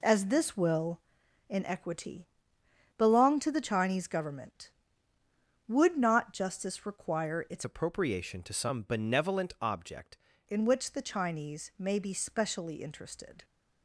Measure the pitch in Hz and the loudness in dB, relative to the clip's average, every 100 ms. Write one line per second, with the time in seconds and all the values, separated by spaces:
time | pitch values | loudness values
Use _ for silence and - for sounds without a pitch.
0 | 208 214 196 285 320 - 170 160 165 170 | 4 4 4 2 2 0 2 2 -2 -8
1 | _ _ _ _ _ 196 - 185 175 170 | _ _ _ _ _ -4 -4 -6 -6 -8
2 | - 175 - _ _ _ _ _ _ - | -10 -14 -18 _ _ _ _ _ _ 2
3 | 220 233 262 294 311 294 - 196 185 190 | 6 8 6 4 0 -2 0 0 2 0
4 | 175 170 151 139 - _ - _ _ _ | -2 -4 -4 -10 -14 _ -20 _ _ _
5 | _ _ _ _ _ _ - 240 339 330 | _ _ _ _ _ _ 0 4 6 6
6 | 214 170 - - 185 - 185 - 208 - | 4 4 2 -4 -4 -4 -8 -8 -10 -10
7 | - 160 160 165 - 170 - - 165 202 | -4 -2 -2 -4 -6 -8 -10 -4 -2 0
8 | 160 92 - 95 - 104 120 120 101 117 | 0 0 -4 -10 -8 -4 -2 -4 -2 -2
9 | 110 127 170 190 180 - 113 98 - 71 | 2 2 2 -2 -4 -4 -4 -4 -8 -14
10 | - - _ _ _ 208 220 254 - 285 | -16 -20 _ _ _ -2 2 0 -2 -8
11 | - 208 175 160 147 151 - - 185 202 | -6 -4 -2 -4 -8 -10 -14 -6 -2 -2
12 | 196 185 - - 208 - 165 151 151 - | -2 -6 -4 -2 -2 -2 -8 -8 -10 -12
13 | - - - - _ _ _ _ | -14 -14 -16 -20 _ _ _ _